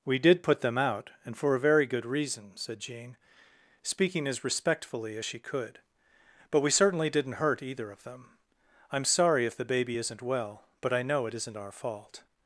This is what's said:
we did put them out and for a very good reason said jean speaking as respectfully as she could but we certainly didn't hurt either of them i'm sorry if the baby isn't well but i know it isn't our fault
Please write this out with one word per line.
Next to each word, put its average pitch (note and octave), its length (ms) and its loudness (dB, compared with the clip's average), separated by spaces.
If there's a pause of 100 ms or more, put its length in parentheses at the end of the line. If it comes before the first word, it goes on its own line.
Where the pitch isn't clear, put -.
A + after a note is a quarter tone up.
we C3 140 0
did E3+ 260 6
put D3 180 2
them A#2+ 160 0
out B2 340 -2 (140)
and A#2 120 -10
for C#3+ 160 2
a B2+ 60 2
very D3+ 260 4
good A#2+ 220 -4
reason A#2+ 500 -6
said A2 220 -10
jean A#2+ 380 -14 (640)
speaking F3 460 -2
as C3 180 -4
respectfully A2+ 720 -2
as A2 80 -6
she - 160 -8
could A#2+ 400 -8 (720)
but D3+ 80 6
we C#3+ 100 2
certainly E3+ 400 4
didn't C3+ 320 -2
hurt C#3+ 220 0
either B2 260 -8
of G2+ 140 -18
them B2+ 340 -18 (540)
i'm C#3 140 -2
sorry E3 380 4
if A2+ 120 0
the B2 100 -6
baby B2 320 0
isn't A#2 240 -6
well B2 460 -6 (160)
but B2 100 0
i B2 100 2
know C3+ 220 0
it A2 80 -6
isn't A2+ 240 -8
our G2+ 160 -10
fault - 520 -10 (200)